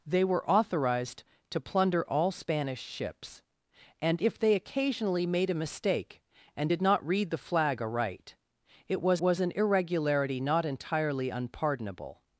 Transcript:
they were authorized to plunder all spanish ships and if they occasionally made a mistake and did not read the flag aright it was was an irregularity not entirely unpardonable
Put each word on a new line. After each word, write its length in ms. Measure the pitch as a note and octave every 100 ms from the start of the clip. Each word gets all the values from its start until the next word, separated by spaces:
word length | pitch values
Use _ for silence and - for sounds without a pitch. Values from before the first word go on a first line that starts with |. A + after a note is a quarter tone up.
they 180 | - F3+
were 260 | F#3+ F3+ -
authorized 720 | G3 A3+ E3+ C3 B2 B2+ - _ _ _
to 80 | D#3
plunder 480 | - F#3+ F#3+ F3 -
all 240 | C#3+ F3+
spanish 500 | - - D3+ C#3 C3
ships 640 | - - G2 - - - _ _ _ _ - _
and 200 | E3 E3+
if 180 | G#3 -
they 160 | A3
occasionally 720 | G3+ - C#4 C#4 - G#3+ F3+
made 240 | F3 F3 F#3
a 60 |
mistake 680 | E3 D#3 - G3+ C3+ F2+ - _ _ -
and 140 | - D3+
did 140 | E3
not 260 | F#3+ G3+ D3
read 240 | G3 F#3+
the 80 | D#3
flag 440 | - E3+ D3+ B2
aright 540 | A2+ A#2 A2 F#2 - - _ _ _ - _
it 160 | F#3
was 200 | F#3 F3+
was 200 | F3+ F3+
an 120 | F3+
irregularity 880 | - G#3+ G3 E3+ F3 D3 C#3+ C#3 C3
not 260 | C#3 E3 D#3+
entirely 640 | C3 - D#3 D3+ C3+ C3
unpardonable 920 | A#2 B2 - D#3 C3 G#2+ F#2 C#2 - _